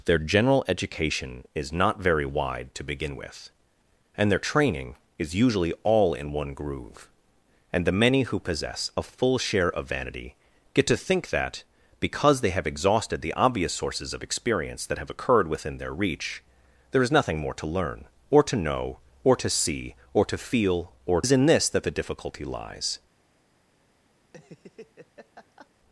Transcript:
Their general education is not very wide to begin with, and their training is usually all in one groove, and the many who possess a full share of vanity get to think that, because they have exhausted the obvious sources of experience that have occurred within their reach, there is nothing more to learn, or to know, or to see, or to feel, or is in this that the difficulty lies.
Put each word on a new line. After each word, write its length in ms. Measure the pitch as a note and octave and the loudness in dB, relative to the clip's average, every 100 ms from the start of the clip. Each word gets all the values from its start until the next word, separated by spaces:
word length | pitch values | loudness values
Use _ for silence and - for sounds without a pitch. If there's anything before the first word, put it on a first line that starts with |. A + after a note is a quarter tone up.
Their 120 | - E2+ | 2 2
general 480 | D#2 G2 B2+ C3+ - | 4 4 6 4 2
education 760 | F2+ G2 - D#2+ - C2+ B1 - | -4 -4 -4 -4 -4 -8 -14 -10
is 180 | - C#2 | -8 -4
not 300 | D#2+ G2+ G2+ | 0 0 2
very 240 | F#2 D#2+ | 2 2
wide 440 | C#2 D2 C2+ B1 B1+ | 0 -2 -4 -6 -10
to 100 | - | -12
begin 320 | C2+ C#2+ D2+ | -10 -6 -6
with, 360 | C2 G1+ - - _ _ _ _ _ _ - | -8 -14 -16 -20 _ _ _ _ _ _ 0
and 140 | G#2 | 2
their 80 | F2+ | 2
training 560 | - D3+ C#3+ D2 B1+ - _ - | 2 2 2 0 -8 -14 _ -8
is 160 | D#2 | -4
usually 380 | F2+ B2+ G#2 E2+ - | 2 2 4 0 0
all 320 | G#2 A2 F#2 | 2 4 4
in 160 | C2 D2 | 2 -4
one 240 | D2 C#2+ | -4 -6
groove, 520 | C#2 D2 C#2 A1+ - - _ _ _ _ _ _ | -6 -8 -8 -10 -18 -20 _ _ _ _ _ _
and 140 | - | 0
the 60 | F2 | 2
many 320 | F#2 A#2+ C3+ | 4 4 2
who 160 | A#2 G2+ | 0 -4
possess 500 | - C#2+ B1 - - - | -4 -6 -6 -8 -6 -6
a 60 | |
full 340 | - - B2+ B2+ | -8 -2 0 0
share 340 | - G2+ F2 | 0 2 2
of 180 | - C2+ | -2 -6
vanity 440 | C2 B1+ B1 B1 _ _ _ _ | -6 -6 -10 -14 _ _ _ _
get 140 | - C#3 | 0 2
to 100 | B2 | 0
think 320 | - F#3 - | 0 -2 0
that, 340 | C#2+ C2 - - _ _ _ | -2 -2 -8 -18 _ _ _
because 420 | F#2+ - D3 C3+ | -6 2 4 4
they 80 | A2 | 2
have 160 | F2 | 0
exhausted 560 | D#2 D2 F#2 A2+ - E2 | -2 0 2 2 0 -4
the 120 | D#2 | -4
obvious 400 | - B2 A2+ D#2 | 2 2 2 -2
sources 380 | - C#2+ - C#2 | -2 -4 -6 -8
of 120 | C#2 | -10
experience 640 | - - B2 G2+ C2 A#1+ - | -6 -4 0 -2 -2 -8 -6
that 100 | - | -6
have 140 | C#2+ | -6
occurred 360 | - - A#2+ D#2+ | -6 4 4 4
within 300 | D2+ - C2 | -2 -4 -8
their 160 | C2 | -8
reach, 480 | C#2+ G2+ C#2+ - - _ _ _ _ _ | -2 -2 -2 -8 -10 _ _ _ _ _
there 140 | C3 | 0
is 80 | B2 | 4
nothing 260 | D3 - D#2 | 2 2 -2
more 160 | C#2 | -4
to 140 | - D#2 | -4 -4
learn, 380 | F2+ D#2+ A#1 - _ _ | -2 -2 -6 -16 _ _
or 100 | D3 | 4
to 140 | D3 | 4
know, 420 | A#2+ D#2 C2+ B1+ B1+ _ _ | 0 0 -2 -4 -8 _ _
or 120 | C3+ | 2
to 160 | B2 - | 4 2
see, 420 | - - C#2 B1 - - | -2 -2 -4 -10 -16 -2
or 120 | G#2+ | 0
to 120 | F#2+ F#2 | 2 -2
feel, 560 | - B2 G2 F2 F2 _ | -2 0 2 0 -4 _
or 160 | - F2 | 0 0
is 100 | B2 | 4
in 160 | C3 C#3+ | 4 6
this 220 | B2 - | 4 2
that 160 | F#2 | 0
the 80 | - | -2
difficulty 520 | D#2+ - - - - | -4 -6 -6 -8 -8
lies. 560 | C#2 B1 A1 G1+ - - _ _ _ _ _ _ _ _ _ _ _ _ _ D#3+ _ D#3 F#3 - - - B3 - - - _ _ - _ _ | -10 -8 -10 -8 -8 -8 _ _ _ _ _ _ _ _ _ _ _ _ _ -20 _ -20 -20 -20 -20 -20 -20 -20 -20 -20 _ _ -20 _ _